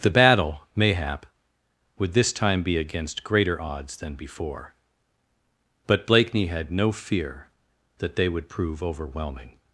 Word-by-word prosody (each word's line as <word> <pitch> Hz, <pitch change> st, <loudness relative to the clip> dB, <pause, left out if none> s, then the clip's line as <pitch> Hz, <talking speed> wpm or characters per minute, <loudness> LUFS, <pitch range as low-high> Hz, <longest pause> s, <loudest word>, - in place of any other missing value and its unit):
The -, -, +4 dB
battle 120 Hz, -13 st, +6 dB
mayhap 90 Hz, -10 st, +1 dB, 0.7 s
would 95 Hz, -2 st, -3 dB
this 125 Hz, 0 st, +5 dB
time 100 Hz, -6 st, +1 dB
be 90 Hz, -2 st, 0 dB
against 80 Hz, 0 st, -5 dB
greater 100 Hz, -6 st, +2 dB
odds 70 Hz, -3 st, -9 dB
than 75 Hz, -, -10 dB
before, -, -, -11 dB, 1.1 s
but -, -, +2 dB
Blakeney 115 Hz, -3 st, +5 dB
had 80 Hz, -1 st, -6 dB
no 100 Hz, +4 st, +2 dB
fear 110 Hz, 0 st, -5 dB, 0.5 s
that -, -, -6 dB
they 90 Hz, -1 st, +2 dB
would 85 Hz, -1 st, -6 dB
prove 80 Hz, -4 st, -6 dB
overwhelming. 75 Hz, -6 st, -8 dB
85 Hz, 135 wpm, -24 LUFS, 75-105 Hz, 1.1 s, battle